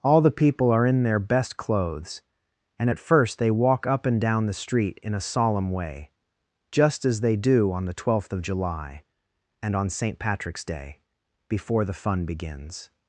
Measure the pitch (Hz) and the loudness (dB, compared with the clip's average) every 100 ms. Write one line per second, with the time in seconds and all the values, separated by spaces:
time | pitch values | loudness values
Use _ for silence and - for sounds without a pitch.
0 | 135 160 156 - 147 139 127 113 123 127 | 6 6 6 4 2 4 4 4 4 4
1 | 120 107 101 127 123 - - 104 87 76 | 2 0 2 0 0 -8 -2 0 0 -4
2 | 85 - _ _ _ _ _ - 120 - | -10 -16 _ _ _ _ _ -4 -2 -2
3 | - 160 117 - 113 110 127 131 123 131 | 2 4 4 0 0 2 2 2 0 -2
4 | 131 113 113 110 107 98 - 120 101 - | 0 0 2 0 0 -4 -2 0 0 -4
5 | 107 104 - 127 117 104 95 92 85 71 | -6 -6 -4 0 0 0 -2 -4 -6 -10
6 | 73 _ _ _ _ _ _ 147 151 - | -16 _ _ _ _ _ _ 2 2 2
7 | 135 110 117 107 123 127 101 90 92 87 | -2 0 0 0 4 4 4 0 -4 -4
8 | - 110 - 95 87 95 90 82 71 71 | -2 -2 -2 -8 -4 -4 -4 -6 -10 -14
9 | _ _ _ _ _ _ 107 101 98 - | _ _ _ _ _ _ -2 -2 -2 -2
10 | 110 - 110 101 - - - 80 69 - | -6 -4 -4 -4 -6 -10 -8 -10 -10 -18
11 | _ _ _ _ _ 104 - 113 98 92 | _ _ _ _ _ -6 0 -2 0 -4
12 | 107 92 82 82 82 71 73 - - _ | -2 -2 -4 -6 -8 -10 -12 -16 -20 _